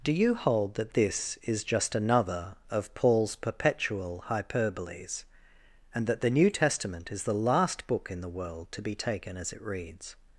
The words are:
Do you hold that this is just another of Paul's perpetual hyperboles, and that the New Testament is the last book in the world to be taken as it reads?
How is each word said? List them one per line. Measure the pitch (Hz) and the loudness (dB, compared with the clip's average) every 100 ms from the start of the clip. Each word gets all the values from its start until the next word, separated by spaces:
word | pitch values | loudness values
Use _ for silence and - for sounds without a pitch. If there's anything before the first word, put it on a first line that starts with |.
Do | - | 0
you | 160 233 | 4 4
hold | 233 - 113 101 | 4 2 2 0
that | 110 110 | -4 0
this | - 101 - - - | 4 4 2 -6 -8
is | - 107 | -4 -4
just | - 107 - | 0 0 0
another | 113 107 120 92 87 90 - - | 0 4 4 4 -4 -6 -14 -4
of | 107 - | -4 -4
Paul's | - 127 113 110 - | 2 6 6 4 -2
perpetual | 117 - 156 - - 104 90 87 - | -6 0 0 0 -4 -4 -6 -8 -4
hyperboles, | 110 98 123 110 92 87 87 92 - - - - - - - - | -4 -2 0 0 -2 -10 -10 -10 -12 -12 -20 -20 -20 -20 -20 -8
and | 117 110 | -4 -2
that | 113 | 2
the | 120 | 2
New | 131 196 | 6 4
Testament | - 147 - - 85 90 | 4 0 2 -6 -8 -8
is | 101 | -6
the | - | -2
last | 104 113 156 180 - - | 2 4 4 2 -2 -2
book | 120 - | -2 -2
in | 90 | -8
the | 87 | -6
world | 87 87 82 85 | -6 -8 -8 -12
to | - | -8
be | 107 | -6
taken | 104 - 107 - 92 | -4 -4 -4 -8 -8
as | - | -10
it | - | -8
reads? | 107 95 82 85 - - - | -6 -6 -8 -14 -18 -18 -20